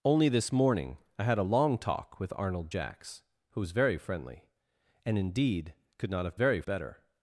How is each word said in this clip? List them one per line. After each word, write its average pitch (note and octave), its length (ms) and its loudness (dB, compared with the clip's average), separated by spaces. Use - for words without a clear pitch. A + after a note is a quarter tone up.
Only D3+ 260 6
this A#2+ 220 2
morning A2+ 460 2
I G2+ 60 0
had A#2 120 2
a G2+ 60 2
long A#2+ 340 2
talk - 420 -6
with F#2+ 160 -6
Arnold F2+ 360 -4
Jacks, - 560 -8
who A2 100 -6
was F2 120 -4
very A2+ 260 2
friendly, C2+ 500 -10
and G#2+ 140 0
indeed F#2 560 -2
could G2 140 -6
not F2+ 140 -2
have F2 120 -6
very A2+ 300 0
better. F2 400 -8